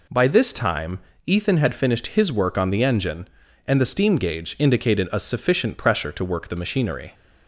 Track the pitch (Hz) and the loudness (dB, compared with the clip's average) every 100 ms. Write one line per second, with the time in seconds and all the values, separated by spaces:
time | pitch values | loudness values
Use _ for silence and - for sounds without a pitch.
0 | _ 127 127 196 262 - 101 76 82 92 | _ 2 4 4 2 0 -2 -2 -6 -10
1 | - _ - 202 208 175 143 - 131 113 | -12 _ -2 0 2 2 2 0 0 0
2 | - - 202 113 92 - 95 101 131 113 | 0 0 2 2 0 0 0 0 0 0
3 | 92 78 - _ _ _ - 135 127 - | -2 -8 -14 _ _ _ -2 2 2 2
4 | 208 165 90 80 85 - 147 120 120 98 | 2 2 0 -4 -10 0 2 2 2 0
5 | 92 104 - 120 - 180 110 - 120 107 | 0 -2 -2 -2 0 0 -2 0 0 0
6 | 76 - 92 85 - 87 87 135 110 67 | -4 -6 -4 -4 -4 -6 -4 -2 -2 -4
7 | 76 - _ _ | -12 -20 _ _